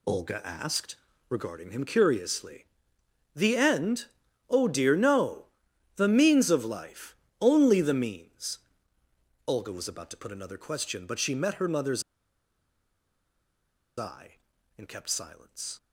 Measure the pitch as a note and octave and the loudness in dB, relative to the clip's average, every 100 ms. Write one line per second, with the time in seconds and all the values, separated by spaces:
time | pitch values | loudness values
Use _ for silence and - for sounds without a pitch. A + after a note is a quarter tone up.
0 | - E2 - G#2 G2 E2+ D#3 - - - | -2 -4 -4 -8 -8 -8 -6 -6 -8 -20
1 | _ _ _ B2 F#2 E2 F2+ A2+ C#3 A#3 | _ _ _ -6 -6 -10 -10 -8 -2 2
2 | F#3 G#2+ F2 - E2+ D2 _ _ _ _ | 4 2 -4 -8 -10 -20 _ _ _ _
3 | _ _ _ D3 G#3+ A#3 D4 F#3 F3+ A#3+ | _ _ _ 0 2 4 2 2 0 -4
4 | - _ _ _ _ B3+ A#3+ C#3 C3+ D#3+ | -8 _ _ _ _ 2 2 2 4 4
5 | C4 C#4 C3+ - - _ _ _ _ - | 4 4 0 -6 -18 _ _ _ _ 0
6 | G3+ A3+ D#4 C#4+ F#3 D#3 A2+ G3+ D#2+ - | 4 6 6 6 4 2 0 -8 -12 -18
7 | - _ _ _ A3+ D4+ C#4 G3 D3 C3+ | -20 _ _ _ 4 6 6 6 4 0
8 | A#2+ F2+ E2+ _ - - _ _ _ _ | -2 -6 -18 _ -12 -12 _ _ _ _
9 | _ _ _ _ - B2+ G2+ F2+ F2 F2 | _ _ _ _ -4 -4 -4 -10 -10 -12
10 | E2+ - A2+ G2 F#2+ F#2+ - D#3 - G2+ | -16 -14 -14 -12 -14 -14 -10 -8 -8 -10
11 | F2+ - - C3 F#3+ - F#3 D3+ C3+ B2 | -8 -6 -4 -2 -4 -4 -4 -2 -2 -4
12 | - _ _ _ _ _ _ _ _ _ | -6 _ _ _ _ _ _ _ _ _
13 | _ _ _ _ _ _ _ _ _ - | _ _ _ _ _ _ _ _ _ -12
14 | G#2 B1+ - _ _ _ _ - G#2 G#2 | -12 -14 -20 _ _ _ _ -20 -16 -14
15 | - - D#2 - _ - - - _ | -8 -8 -8 -20 _ -14 -14 -14 _